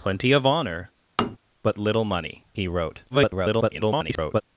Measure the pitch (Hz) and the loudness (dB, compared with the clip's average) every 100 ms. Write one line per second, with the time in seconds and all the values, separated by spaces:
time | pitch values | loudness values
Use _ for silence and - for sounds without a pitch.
0 | 98 95 127 143 131 156 123 85 90 _ | -2 0 4 4 4 2 -2 -8 -12 _
1 | _ - - 110 _ _ 110 104 104 110 | _ -4 -4 -8 _ _ -2 0 0 0
2 | 107 90 80 - _ - 92 87 80 - | 0 -2 -4 -14 _ -6 -2 -2 -4 -8
3 | - 131 120 90 95 110 110 - 110 143 | -4 2 2 2 0 2 0 0 0 0
4 | - - 78 110 _ | -2 -4 -2 -2 _